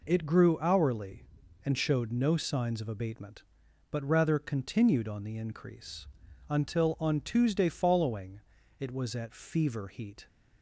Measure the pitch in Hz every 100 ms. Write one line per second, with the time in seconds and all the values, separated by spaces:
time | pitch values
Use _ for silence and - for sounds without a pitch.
0 | - 175 151 175 175 160 165 190 151 113
1 | 98 - - - - - - 131 - 131
2 | 113 120 139 165 - 131 120 113 110 107
3 | 113 110 104 104 _ _ _ _ _ 147
4 | 139 160 160 151 - 139 127 214 233 131
5 | 107 104 104 110 113 107 110 107 - -
6 | - - - - - 147 143 170 160 -
7 | 160 151 - 233 240 196 175 - 175 180
8 | 151 107 95 98 _ _ _ _ 135 131
9 | 123 120 113 - - 165 151 113 98 -
10 | 104 101 - _ _ _